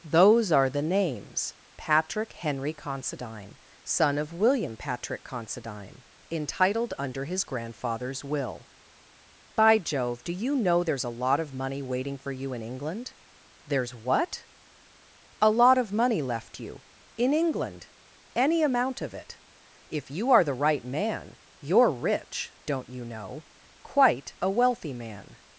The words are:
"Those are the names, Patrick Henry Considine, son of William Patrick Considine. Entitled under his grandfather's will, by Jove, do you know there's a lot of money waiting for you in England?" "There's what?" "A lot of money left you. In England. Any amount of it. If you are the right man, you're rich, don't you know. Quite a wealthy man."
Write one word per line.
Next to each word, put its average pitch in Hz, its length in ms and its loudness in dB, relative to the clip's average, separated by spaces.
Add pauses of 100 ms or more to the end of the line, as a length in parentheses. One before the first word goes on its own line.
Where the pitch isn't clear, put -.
"Those 190 480 6
are 135 180 6
the 139 120 -2
names, 156 720 -2 (240)
Patrick 160 560 0
Henry 143 400 -4
Considine, 117 840 -8 (260)
son 143 340 2
of 151 160 -4
William 190 420 2
Patrick 127 480 -8
Considine. 113 800 -10 (280)
Entitled 196 680 0
under 135 280 -4
his 180 180 -4
grandfather's 117 800 -4
will, 135 460 -4 (880)
by 220 240 6
Jove, 123 420 -2
do 175 100 -6
you 220 220 -2
know 175 300 2
there's 147 200 0
a 120 140 -4
lot 131 220 2
of 143 160 -6
money 135 260 -4
waiting 131 380 -4
for 139 120 -6
you 131 220 -6
in 117 80 -6
England?" 143 520 -6 (520)
"There's 127 300 -2
what?" 131 500 -2 (960)
"A 214 80 6
lot 240 260 6
of 226 160 -2
money 220 300 2
left 123 380 -6
you. 92 240 -10 (340)
In 254 160 2
England. 190 560 0 (460)
Any 320 260 2
amount 254 400 0
of 139 100 -6
it. - 280 -14 (500)
If 147 220 -6
you 208 180 -2
are 220 140 8
the 147 100 0
right 143 320 0
man, 131 520 -4 (200)
you're 180 340 4
rich, - 600 -4 (100)
don't 135 240 -4
you 123 160 -8
know. 113 400 -10 (380)
Quite 185 580 2
a 190 120 0
wealthy 226 420 0
man." 113 460 -12 (200)